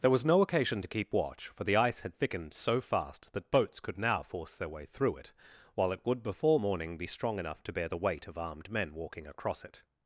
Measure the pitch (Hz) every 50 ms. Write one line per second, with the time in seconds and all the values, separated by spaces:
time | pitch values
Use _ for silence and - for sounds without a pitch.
0 | - 131 131 123 123 156 170 190 196 - - 160 127 - 117 104 90 - - 110
1 | 104 _ - 101 80 69 65 - - - - - - 95 101 107 120 123 113 -
2 | - 92 - _ 143 127 - 90 80 76 - - - 120 117 113 - - - 92
3 | 76 69 69 - - - - 98 - _ - 135 110 - - - - - 85 98
4 | 107 117 110 82 - - - 87 80 - - - 92 78 78 76 73 - - -
5 | 135 120 76 69 - - _ _ - - - - - _ _ - 95 92 95 -
6 | _ 120 127 123 110 110 95 - - 156 160 143 104 101 95 85 82 82 85 80
7 | 87 85 - - - 117 107 95 85 80 76 - _ - 85 87 85 82 90 85
8 | 90 98 85 73 - 92 80 85 82 82 76 78 - - 110 110 95 76 76 80
9 | 82 78 - - 78 78 - - - 107 87 - - - - - _ _ _ _
10 | _